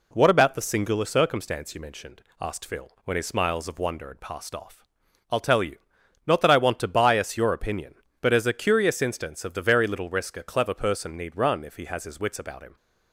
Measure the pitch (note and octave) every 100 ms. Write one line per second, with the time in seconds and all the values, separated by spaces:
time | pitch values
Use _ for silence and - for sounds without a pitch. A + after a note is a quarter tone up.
0 | _ A2 D#3+ E3+ C3+ - - A2 G#2 G#2+
1 | G#2 - D#3+ G#2+ - D#2 D2 F2 D2+ -
2 | - - _ _ E2 - - F2 C2 _
3 | - F2 - G#2 F2 E2+ E2 E2+ F2+ D#2+
4 | C#2 C2 - D2+ - D#2+ - - _ _
5 | _ _ _ A#2 - B2 E2+ - _ _
6 | _ _ - E3+ D#3 C#3+ B2 A2+ G2+ A#2
7 | A#2+ A2+ G2 - A2+ E2 - G#2 C#2+ _
8 | _ _ B2+ A#2 A#2 - G#3 A3 F#3+ -
9 | B2+ - E2 D2+ F#2+ F#2+ F#2 A#2+ A2 G2
10 | F2 F#2 - F2+ - - A2 F#2 G#2+ G2
11 | - E2 E2+ D#2+ C3+ G2 D2 - E2 F2
12 | - D2 G#2 - D2+ C2 A#1+ _ _ _
13 | _